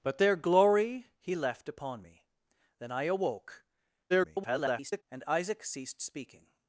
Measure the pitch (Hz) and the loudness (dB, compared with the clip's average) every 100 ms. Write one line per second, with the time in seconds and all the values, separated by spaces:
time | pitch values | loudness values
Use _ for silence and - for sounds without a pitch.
0 | - - 196 185 170 180 202 208 226 254 | -4 2 2 4 4 6 8 6 2 -6
1 | - _ - 180 135 120 - 123 139 120 | -14 _ -6 -2 -2 -4 -12 -10 -10 -10
2 | 85 85 _ _ _ _ _ _ 120 127 | -14 _ _ _ _ _ _ _ -8 -4
3 | 151 190 175 104 - - _ _ _ _ | -2 0 -2 -4 -12 -20 _ _ _ _
4 | _ 185 175 175 196 170 139 120 139 196 | _ 2 2 -4 -4 -2 0 -2 -4 -8
5 | _ 131 143 165 180 214 - 139 131 - | _ -12 -2 -2 -2 -8 -8 -10 -10 -10
6 | - 151 120 82 _ _ | -10 -10 -14 -18 _ _